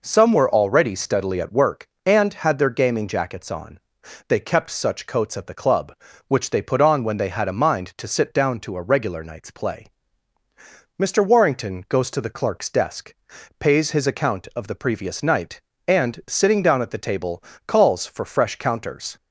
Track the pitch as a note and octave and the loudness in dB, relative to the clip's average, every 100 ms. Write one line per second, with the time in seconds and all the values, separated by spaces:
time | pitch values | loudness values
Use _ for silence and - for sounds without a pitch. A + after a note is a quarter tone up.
0 | - - A#3 F#3+ C3+ A2+ G2+ C3+ C#3 F#2 | 2 4 6 4 4 2 4 2 0 -4
1 | - G2+ F#2+ F#2 D#2+ A2+ B2+ - - _ | -2 -2 0 -4 -2 0 0 -2 -20 _
2 | F#3 G#3 G#3 - D#3+ C#3 C#3 A#2 B2+ A2+ | 2 2 2 0 -2 2 0 2 0 0
3 | G#2+ G2 F2 F2+ - E2 D2+ E2+ _ _ | -2 -4 -4 -10 -10 -10 -10 -20 _ _
4 | - - _ A2 - E3 - - A#2 G2+ | -20 -20 _ -2 2 -2 -2 -4 -4 -4
5 | - A#2+ G#2+ G#2 F2+ - C3+ G2+ D2+ - | -4 -4 -4 -6 -12 -4 0 0 -2 -18
6 | - - _ C3+ - A2 - C3 D3+ D3 | -20 -20 _ -2 0 -4 0 2 4 4
7 | A2 G#2 G2 F#2+ F#2+ G2 D3+ A2 F#2 - | 0 -2 -4 -2 -4 0 0 0 -6 -12
8 | A2 - D3 C#3+ C3+ A#2 - F2+ F2+ C#3 | -6 -2 0 0 0 -2 -8 -8 0 0
9 | A2 E2 D#2+ D#2+ - - G#2 - - _ | 0 -8 -10 -14 -18 -6 -6 -6 -16 _
10 | _ _ _ _ _ _ - - _ - | _ _ _ _ _ _ -20 -20 _ -4
11 | F#3+ - G3 A#3+ F#3+ B2+ G#2 F#2 - C3 | 0 2 6 6 6 2 -6 -8 -2 0
12 | C3 - A2 - A#2+ F#2 - C#3 E2 - | 0 -4 -6 -4 -4 -4 -2 -2 -2 -6
13 | - _ _ - - _ D#3 D3 D3+ D3+ | -18 _ _ -20 -20 _ 2 2 2 0
14 | C3+ B2+ C#3 F#2+ - - A2 G#2 C3+ A2 | -2 0 -2 -2 -8 -10 -8 -6 -4 -4
15 | F#2+ - D#3 C3 E2+ - _ _ - F#3 | -6 -4 0 0 -2 -14 _ _ 0 2
16 | B2 A#2 - - F#3+ G#3+ F3 C3+ A#2 G#2+ | 2 -4 -8 0 2 4 2 2 -2 -6
17 | - F#2+ F2 E2+ - - - A3 E3+ F#2 | -4 -4 -4 -8 -12 -20 0 4 4 2
18 | - - G2+ - A#2 - C3+ A#2 F#2 C2 | -6 -8 -2 0 0 0 -4 -2 -6 -10
19 | - - _ | -14 -14 _